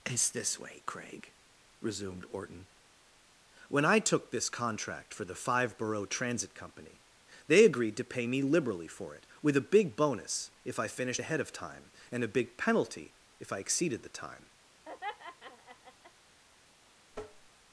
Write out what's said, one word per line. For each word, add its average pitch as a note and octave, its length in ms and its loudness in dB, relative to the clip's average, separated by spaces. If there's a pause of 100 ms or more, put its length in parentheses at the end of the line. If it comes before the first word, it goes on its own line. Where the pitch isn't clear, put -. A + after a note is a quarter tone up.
"It's - 280 0
this - 260 -2
way, - 300 -14
Craig," - 480 -12 (440)
resumed G2 520 -6
Orton. F#2+ 380 -12 (1000)
"When C#3+ 160 2
I G3+ 140 6
took - 320 2
this A#2 180 -2
contract G#2+ 640 -6
for G#2+ 120 -8
the F2+ 100 -10
Five B2 420 0
Borough G#2+ 300 -2
Transit A#2+ 480 -4
Company, E2 460 -18 (440)
they F#3+ 200 12
agreed A#2 320 4
to B2+ 140 -6
pay B2 140 -2
me C3 160 0
liberally B2 460 2
for D#2 260 -12
it, - 140 -18 (160)
with D3 120 4
a C3+ 140 4
big F#3+ 260 6
bonus C#3 540 -2 (160)
if B2 140 -6
I A2+ 80 -2
finished B2+ 360 -4
ahead D3 220 -2
of A2 100 -2
time, C#2+ 400 -14 (200)
and B2 120 -2
a A2+ 60 0
big A#2+ 300 0
penalty F3+ 560 0 (260)
if - 100 -14
I G#2 80 -4
exceeded A2+ 440 -2
the - 80 -16
time. - 400 -14 (3250)